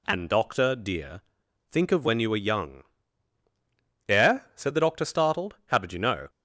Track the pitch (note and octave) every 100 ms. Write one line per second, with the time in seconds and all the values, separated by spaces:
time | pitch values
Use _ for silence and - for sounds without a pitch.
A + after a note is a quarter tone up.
0 | - F#2 E2+ G2+ - - C3 B2+ G2 F2
1 | D2 F2+ _ _ _ _ _ D#3+ F3+ F#3
2 | A#2+ A2+ A2+ G#2+ G2+ G#2+ D2+ C2+ - _
3 | _ _ _ _ _ _ _ _ _ _
4 | - G2+ C#3 C4 - - C#3 D3 E3 -
5 | D#3+ - D#3 D#3+ G3 - _ B2 F#2 F2+
6 | B2 E2+ C#2+ _